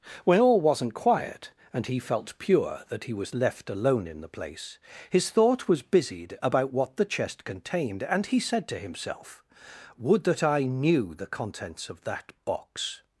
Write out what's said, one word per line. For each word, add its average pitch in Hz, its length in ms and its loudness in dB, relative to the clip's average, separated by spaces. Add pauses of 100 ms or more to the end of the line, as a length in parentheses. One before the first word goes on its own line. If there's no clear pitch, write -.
(240)
When 180 160 6
all 247 220 6
wasn't 139 320 2
quiet - 580 0 (220)
and 120 120 -2
he 127 140 -2
felt - 380 -4
pure - 520 0
that 110 160 -8
he 120 80 -8
was 98 200 -6
left 123 360 -2
alone 107 380 0
in 78 140 -12
the 80 60 -12
place, - 500 -12 (320)
his 180 200 2
thought 240 380 4
was 160 140 2
busied 92 600 0
about 131 320 0
what 131 240 -2
the 208 80 2
chest - 380 -6
contained 104 600 -6
and 185 220 0
he 254 140 0
said 226 300 -2
to 95 100 -6
himself, - 640 -10 (540)
"Would 165 280 2
that 170 180 2
I 147 200 2
knew 131 500 2
the 90 140 -10
contents - 640 -8
of 90 120 -14
that - 320 -10 (120)
box!" - 560 -6 (180)